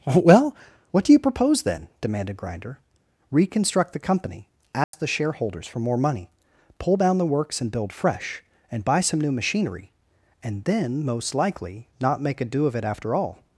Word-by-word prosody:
'Well, 185 - +7 0.4
what 185 +3 +3
do 295 - +9
you 295 - +10
propose, 270 +1 +2
then?' 80 -1 -4
demanded 100 -3 -5
Grinder. 95 +7 -11 0.5
'Reconstruct 185 +3 +2
the 150 - -6
company? 180 - -3 0.3
Ask - - -3
the - - -3
shareholders 115 - -3
for 125 - -9
more 120 +1 -1
money? 130 -9 -1 0.5
Pull 185 - +2
down 185 -2 +3
the 180 - +1
works 150 -1 -1
and 120 -4 -4
build 105 -4 -5
fresh, - - -3 0.3
and 115 -4 -7
buy 180 - +3
some 165 -3 +1
new 150 -1 0
machinery? 125 - -2 0.5
And 105 -5 -8
then 155 - -1
most 120 -1 -3
likely 120 - -4
not 130 +2 0
make 145 -2 -3
a 130 - -2
do 135 +5 -1
of 140 -5 -1
it 115 -2 -4
after 105 -1 -4
all? - - -2
140 Hz, 180 wpm, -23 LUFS, 110-180 Hz, 0.5 s, you